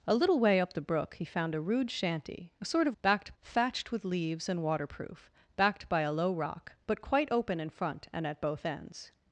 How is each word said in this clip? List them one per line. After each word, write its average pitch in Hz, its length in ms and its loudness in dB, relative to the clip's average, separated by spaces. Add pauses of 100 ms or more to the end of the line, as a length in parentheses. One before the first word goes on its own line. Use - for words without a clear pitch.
A 214 80 4
little 339 240 4
way 202 200 6
up 180 140 0
the 160 80 -4
brook 147 380 -2
he 170 60 -4
found 165 280 -2
a 156 80 -2
rude 226 300 0
shanty, 165 680 -4
a 196 60 -10
sort 330 220 2
of 240 140 -2
backed, 196 400 2
thatched - 480 0
with 226 140 -2
leaves 165 420 -2
and 175 160 0
waterproof, - 680 -4 (260)
backed 196 320 2
by 160 140 2
a 151 100 0
low 165 180 2
rock, 160 420 -6 (140)
but 214 140 0
quite 285 320 2
open 226 260 0
in 156 120 -4
front 160 420 -6
and 160 140 -2
at 151 160 -4
both 151 240 -2
ends. - 460 -8 (180)